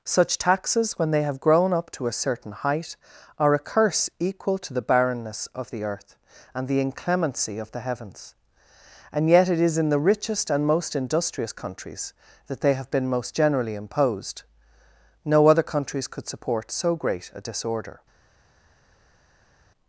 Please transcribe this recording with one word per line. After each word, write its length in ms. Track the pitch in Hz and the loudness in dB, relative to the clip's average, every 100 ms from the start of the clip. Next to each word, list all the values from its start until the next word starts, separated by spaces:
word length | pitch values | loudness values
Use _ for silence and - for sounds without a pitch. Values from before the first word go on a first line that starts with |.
Such 360 | - - 170 - | 0 0 2 0
taxes, 580 | 180 190 - 233 226 - | 0 0 0 -2 -2 -2
when 140 | 160 | 0
they 100 | 151 | 0
have 180 | 147 135 | 0 0
grown 340 | 156 160 185 | 4 4 4
up 180 | 170 - | 0 -4
to 160 | - 120 | -6 -6
a 60 | |
certain 400 | - 143 120 107 | -2 -4 -4 -8
height, 420 | 110 143 151 170 - _ - - - | -4 -2 -2 -6 -18 _ -20 -20 0
are 160 | 147 | 2
a 60 | 147 | 2
curse 500 | - - 220 - - _ | 2 2 2 2 -6 _
equal 400 | 180 190 - 190 | -4 -2 -4 -4
to 160 | - | -4
the 80 | 123 | -6
barrenness 680 | 113 127 127 123 113 107 - | 2 4 4 -2 -8 -10 -10
of 160 | - 123 | -10 -8
the 160 | 113 | -6
earth, 320 | 104 101 - _ _ - - | -4 -6 -10 _ _ -20 -12
and 140 | 127 131 | -8 -2
the 120 | 135 | 0
inclemency 800 | 135 - - 180 160 - - 104 | 0 -4 -2 0 0 -2 -6 -6
of 120 | 110 | -8
the 80 | 120 | -8
heavens, 540 | 123 123 107 95 - _ _ _ _ _ - - - | -6 -6 -8 -16 -20 _ _ _ _ _ -20 -20 -6
and 160 | 147 156 | 0 6
yet 220 | 170 180 | 6 6
it 100 | 170 | 2
is 160 | 170 160 | 2 2
in 140 | 156 | 2
the 100 | 147 | 2
richest 480 | 160 214 - 214 - | 2 0 -2 -6 -2
and 180 | 147 147 | 0 2
most 300 | 165 - 139 | 0 0 -4
industrious 560 | 127 156 - - 113 | 0 -2 -2 -4 -6
countries 640 | - 104 92 - 80 - _ - - - | -6 -10 -10 -14 -12 -12 _ -20 -20 -12
that 160 | 135 | 0
they 100 | 143 | 2
have 180 | 131 127 | 2 0
been 180 | 139 131 | -2 0
most 260 | 127 120 | -2 -2
generally 400 | - 151 139 117 | 2 2 2 -2
imposed. 680 | 104 104 - 135 101 101 - - _ _ _ _ _ _ _ | -6 -6 0 0 0 -8 -14 -20 _ _ _ _ _ _ _
No 260 | 151 151 151 | 2 6 8
other 140 | 156 | 6
countries 460 | 151 151 139 139 - | 2 -4 -4 -6 -8
could 180 | - - | -10 -10
support 440 | - - 117 - | -10 -4 -4 -4
so 260 | - 175 170 | -4 -2 0
great 340 | 120 90 - | -2 -4 -6
a 80 | - | -12
disorder. 580 | 107 - 117 113 101 - _ _ _ _ _ _ _ _ _ _ _ _ _ _ _ _ _ _ | -10 -6 -4 -6 -8 -16 _ _ _ _ _ _ _ _ _ _ _ _ _ _ _ _ _ _